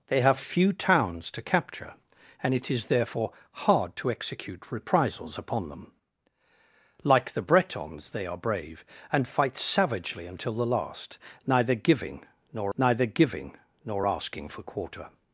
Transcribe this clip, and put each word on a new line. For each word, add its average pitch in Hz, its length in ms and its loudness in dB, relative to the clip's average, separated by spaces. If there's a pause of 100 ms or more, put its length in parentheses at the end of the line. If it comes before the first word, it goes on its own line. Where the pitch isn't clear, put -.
They 139 140 2
have 135 180 6
few 185 340 2
towns 107 580 2
to 117 100 -10
capture, - 540 -2 (480)
and 131 100 2
it 127 160 -2
is 120 180 -2
therefore 117 440 0 (220)
hard 110 440 2
to 127 140 -2
execute - 600 -10
reprisals 120 680 0
upon 98 320 -4
them. - 240 -14 (1120)
Like 135 280 4
the 110 100 -4
Bretons 80 680 0
they 98 160 -6
are 87 100 -6
brave, 85 480 -6 (280)
and 139 160 0
fight 139 280 0
savagely 101 720 -2
until 92 260 -6
the 117 140 0
last, 104 520 -4 (280)
neither 127 280 4
giving 107 500 0 (280)
nor 101 240 -2
neither 123 280 4
giving 107 500 0 (280)
nor 101 220 0
asking 80 440 -2
for - 120 -12
quarter. - 480 -10 (240)